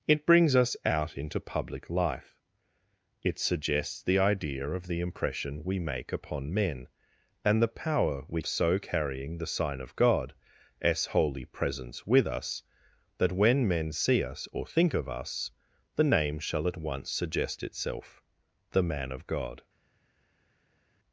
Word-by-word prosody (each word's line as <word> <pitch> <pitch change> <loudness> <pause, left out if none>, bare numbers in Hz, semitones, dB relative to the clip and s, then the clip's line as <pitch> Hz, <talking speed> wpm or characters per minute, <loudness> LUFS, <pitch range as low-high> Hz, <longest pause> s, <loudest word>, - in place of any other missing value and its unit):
It 150 0 +5
brings 170 -5 +8
us 125 -1 +5
out 75 -1 0
into 75 +2 -3
public - - -6
life, 85 0 -2 0.8
it - - -1
suggests 75 -4 0
the 95 +1 +3
idea 75 -9 +1
of 90 +3 -4
the 85 -1 -2
impression 75 -4 -3
we 95 +3 -1
make 75 -9 -4
upon 75 +2 -5
men, 85 -12 -1 0.6
and 105 +2 +5
the 115 0 +2
power 75 - 0
we 85 0 -2
so 85 +3 +2
carrying 75 -4 -3
the 85 - -4
sign 70 -3 -2
of 65 - -11
God - - +3 0.5
s - - +3
holy 70 -5 +1
presence 65 -2 -5
with 130 +3 +6
us - - -4 0.5
that 90 0 +3
when 115 +7 +5
men 80 -5 0
see 75 - +3
us - - -6
or - - -4
think 170 -1 +3
of - - -1
us, 60 0 -4 0.4
the - - +5
name 75 0 +3
shall 75 +1 -2
at 90 - -1
once 75 -5 -5
suggest - - -2
itself, - - -6 0.5
The 95 - +4
Man 70 -6 -3
of 65 - -8
God. - - -5
80 Hz, 150 wpm, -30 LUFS, 70-95 Hz, 0.8 s, brings